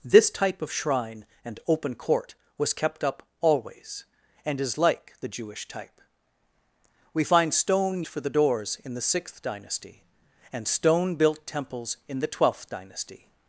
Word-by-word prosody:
This 435 Hz, +1 st, +9 dB
type 195 Hz, -, -1 dB
of 155 Hz, -, -6 dB
shrine 115 Hz, -7 st, -2 dB, 0.2 s
and 115 Hz, -2 st, -9 dB
open 155 Hz, -5 st, +1 dB
court -, -, -1 dB, 0.2 s
was 145 Hz, -, +2 dB
kept 155 Hz, 0 st, -3 dB
up 140 Hz, -2 st, -1 dB, 0.2 s
always, 155 Hz, -7 st, 0 dB, 0.4 s
and 145 Hz, -3 st, -3 dB
is 130 Hz, -6 st, -1 dB
like -, -, +2 dB
the -, -, -5 dB
Jewish 105 Hz, -3 st, -8 dB
type. -, -, -13 dB, 1.1 s
We 155 Hz, -, +2 dB
find 170 Hz, -1 st, +5 dB
stone 190 Hz, -2 st, +3 dB
for 150 Hz, -, -7 dB
the 140 Hz, -, -4 dB
doors 145 Hz, -10 st, +2 dB
in 125 Hz, -2 st, -8 dB
the 125 Hz, -, -6 dB
sixth 175 Hz, +7 st, 0 dB
dynasty, 100 Hz, -1 st, -6 dB, 0.5 s
and 115 Hz, -3 st, -4 dB
stone 170 Hz, +2 st, +3 dB
built 155 Hz, 0 st, +3 dB
temples 125 Hz, -5 st, -5 dB
in 135 Hz, -2 st, -5 dB
the 155 Hz, -, 0 dB
twelfth -, -, +1 dB
dynasty. 95 Hz, -1 st, -10 dB
150 Hz, 155 wpm, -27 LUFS, 120-160 Hz, 1.1 s, This